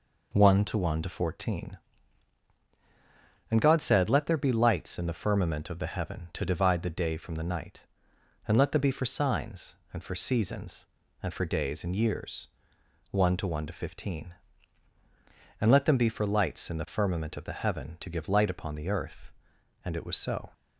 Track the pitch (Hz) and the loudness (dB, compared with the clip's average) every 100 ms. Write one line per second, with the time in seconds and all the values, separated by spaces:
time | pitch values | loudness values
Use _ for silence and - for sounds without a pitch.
0 | _ _ _ 98 101 95 104 110 87 78 | _ _ _ 6 8 6 2 0 0 -2
1 | 87 - 85 - - 95 - - _ _ | -4 -4 -4 -2 -6 -4 -8 -14 _ _
2 | _ _ _ _ _ _ _ _ _ _ | _ _ _ _ _ _ _ _ _ _
3 | _ _ _ _ _ 113 151 160 - 104 | _ _ _ _ _ 4 4 4 4 4
4 | 92 135 - 160 139 113 117 92 - - | 4 2 2 0 0 2 2 2 -2 -2
5 | 85 80 107 101 85 78 76 82 73 - | -2 -2 0 2 2 0 -4 -6 -4 -4
6 | 80 - 85 - 87 87 95 90 90 80 | -6 -8 -10 -6 -2 2 2 2 -2 -2
7 | 82 80 - 80 82 87 - - _ _ | -2 -2 -4 -4 -2 -4 -6 -16 _ _
8 | _ _ _ _ - 110 143 151 139 - | _ _ _ _ 2 4 4 2 0 0
9 | 123 - 143 90 58 - - - _ 90 | 0 2 0 0 -4 -10 -14 -16 _ -10
10 | - 90 - 123 101 110 101 - - _ | -4 0 2 2 0 -4 -8 -12 -14 _
11 | _ _ 90 - 87 85 69 76 85 95 | _ _ -8 -4 -2 0 0 -2 -2 0
12 | 113 90 - - - _ _ _ _ _ | 0 0 -6 -8 -10 _ _ _ _ _
13 | _ 98 90 90 95 78 78 - 82 - | _ 2 4 2 0 -2 -4 -6 -8 -6
14 | 104 80 85 - _ _ _ _ _ _ | -6 -6 -10 -18 _ _ _ _ _ _
15 | _ _ _ _ - _ 110 139 - 131 | _ _ _ _ -20 _ 6 6 6 2
16 | 117 - 101 104 85 - - 80 80 - | 2 0 0 2 0 -2 -4 -4 -4 -2
17 | 101 85 78 - 80 82 110 87 69 80 | 0 0 -4 -8 -10 -4 -2 -2 -8 -10
18 | - 82 85 101 101 - 78 76 82 98 | -6 -6 0 2 2 -2 -6 -4 -2 -2
19 | 71 - - - _ _ _ _ 92 82 | -4 -12 -18 -18 _ _ _ _ -6 -6
20 | - - - 110 - _ _ | -4 -6 -4 -6 -8 _ _